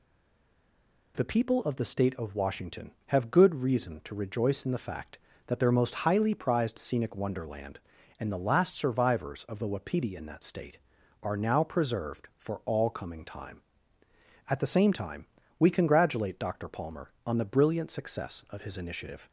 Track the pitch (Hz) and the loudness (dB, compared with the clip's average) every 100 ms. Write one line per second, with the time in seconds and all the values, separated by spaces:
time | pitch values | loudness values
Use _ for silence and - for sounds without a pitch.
0 | _ _ _ _ _ _ _ _ _ _ | _ _ _ _ _ _ _ _ _ _
1 | _ - 131 220 247 151 151 135 120 - | _ -4 0 0 2 0 0 -2 -2 2
2 | 131 127 110 101 98 - 90 - 78 _ | 2 2 -6 0 -2 -2 -10 -10 -14 _
3 | _ 139 117 170 190 151 131 123 - 78 | _ 0 4 8 8 6 0 0 -2 -10
4 | - 104 98 - 123 139 131 127 - - | -10 -6 -4 0 0 0 -2 -4 -4 -8
5 | - - _ _ - 123 123 123 120 - | -10 -20 _ _ -6 2 4 4 2 0
6 | 160 196 214 208 - 120 113 - - 120 | 2 2 2 0 0 0 0 -2 -2 0
7 | 113 98 98 90 80 71 69 - _ _ | -2 -4 -4 -4 -8 -10 -12 -16 _ _
8 | _ _ 110 92 95 147 185 - 139 117 | _ _ -4 -2 2 2 0 -2 0 2
9 | 123 120 73 71 - 104 110 98 - 175 | 2 2 -2 -12 -12 -6 -4 -4 -2 -2
10 | 120 90 76 80 - - 64 - _ _ | -2 -8 -12 -6 -6 -6 -12 -18 _ _
11 | _ _ 104 104 110 131 156 - 139 95 | _ _ -4 -2 2 2 2 0 0 -2
12 | 76 69 - _ - 104 - 110 110 - | -4 -10 -18 _ -8 -6 -2 2 2 0
13 | 90 82 78 76 67 - _ _ _ _ | -10 -10 -12 -12 -14 -16 _ _ _ _
14 | _ _ _ _ - 135 135 180 208 190 | _ _ _ _ -6 -2 2 4 4 2
15 | 85 73 - _ _ _ 170 185 165 151 | -6 -10 -16 _ _ _ 4 6 6 6
16 | 170 117 101 87 98 - 82 - 80 80 | 6 2 -4 -4 -6 -6 -10 -8 -10 -10
17 | 67 _ - 117 104 131 151 165 160 - | -14 _ -2 -2 2 4 4 2 -4 -6
18 | - - - - - 101 - 92 85 - | -4 -6 -6 -8 -10 -12 -6 -6 -6 -8
19 | - 71 - | -10 -14 -16